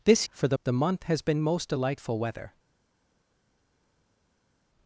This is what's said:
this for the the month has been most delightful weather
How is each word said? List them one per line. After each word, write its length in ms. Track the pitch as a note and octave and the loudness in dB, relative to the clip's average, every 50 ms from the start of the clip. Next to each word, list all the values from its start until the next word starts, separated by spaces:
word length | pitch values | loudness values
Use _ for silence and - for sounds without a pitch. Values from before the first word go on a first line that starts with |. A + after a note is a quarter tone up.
| _ | _
this 240 | G#3 A3+ - - - | 6 4 4 4 -8
for 160 | - - - | -4 -2 0
the 100 | C3 C3+ - _ | 0 0 0 _
the 80 | C3 | 0
month 320 | B2 B2 D3 F3 F#3+ F3 - | 0 0 0 0 -2 -4 -2
has 200 | - E3 C#3+ - | -2 -4 -2 0
been 180 | - D3+ D3+ | -2 0 0
most 280 | D#3 D3+ E3+ E3+ - - | 0 0 0 -2 -2 -4
delightful 500 | D#3 C3+ B2+ C3 C#3+ - - - A#2 G#2+ | -4 -2 -2 -2 -4 -6 -6 -6 -4 -4
weather 340 | A2+ A#2 - - F#2+ - _ _ _ _ _ _ _ _ _ _ _ _ _ _ _ _ _ _ _ _ _ _ _ _ _ _ _ _ _ _ _ _ _ _ _ _ _ _ _ _ _ _ _ _ _ _ _ | -4 -6 -6 -10 -16 -16 _ _ _ _ _ _ _ _ _ _ _ _ _ _ _ _ _ _ _ _ _ _ _ _ _ _ _ _ _ _ _ _ _ _ _ _ _ _ _ _ _ _ _ _ _ _ _